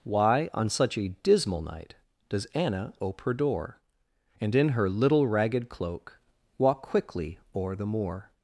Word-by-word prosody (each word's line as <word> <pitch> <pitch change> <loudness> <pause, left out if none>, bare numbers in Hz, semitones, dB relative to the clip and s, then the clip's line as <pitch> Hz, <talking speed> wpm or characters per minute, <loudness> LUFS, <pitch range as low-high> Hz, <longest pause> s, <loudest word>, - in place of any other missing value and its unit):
Why 110 +8 +3
on 110 0 0
such 130 +2 +1
a 100 -3 -2
dismal 145 - +4
night 80 +1 -12 0.3
Does 100 -1 -2
Anna 100 +4 -2
ope 95 0 -5
her 125 - -1
door, 145 +3 -2 0.6
And 105 +3 -1
in 145 +3 +6
her 110 -7 +2
little 135 +8 +4
ragged 110 +3 +1
cloak, 85 -5 -9 0.4
Walk 135 +1 +4
quickly 85 - -3 0.2
o'er 95 0 -4
the 100 +1 -5
moor? 105 -2 -4
105 Hz, 155 wpm, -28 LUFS, 95-130 Hz, 0.6 s, in